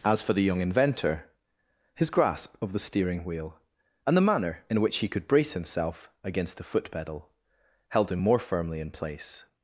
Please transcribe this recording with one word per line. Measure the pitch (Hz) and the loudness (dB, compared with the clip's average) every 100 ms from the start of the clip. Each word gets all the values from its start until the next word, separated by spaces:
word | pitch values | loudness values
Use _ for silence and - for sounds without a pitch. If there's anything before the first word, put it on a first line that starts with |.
As | 104 110 | 4 2
for | - | 2
the | 101 | 2
young | 98 90 | 2 2
inventor | 90 98 143 - 78 82 - _ _ _ _ _ _ | 2 4 2 2 -2 -2 -8 _ _ _ _ _ _
his | - 160 | -2 0
grasp | - 131 78 - - | 2 2 0 -6 -6
of | 104 | -4
the | 98 | -2
steering | - 104 90 87 | 0 0 0 -2
wheel, | 85 82 80 - _ _ _ _ - | -6 -6 -8 -14 _ _ _ _ 0
and | 175 | 4
the | |
manner | 196 185 85 80 _ | 4 2 -2 -6 _
in | 110 | 0
which | 107 - | 0 0
he | 104 | -2
could | 101 - | -4 2
brace | 143 147 | 2 2
himself | 90 82 - 82 - - _ | -2 -2 0 -2 -6 -20 _
against | 98 92 90 - | -6 -4 -4 -6
the | |
foot | - 110 - | -2 -2 -2
pedal, | 82 76 76 - _ _ _ _ _ _ | -8 -8 -10 -14 _ _ _ _ _ _
held | 110 98 | 0 2
him | 90 | 0
more | 98 120 | 2 2
firmly | - 90 82 80 | 2 -2 -2 -6
in | 80 | -8
place. | - 80 76 - - - _ | -8 -8 -8 -8 -8 -12 _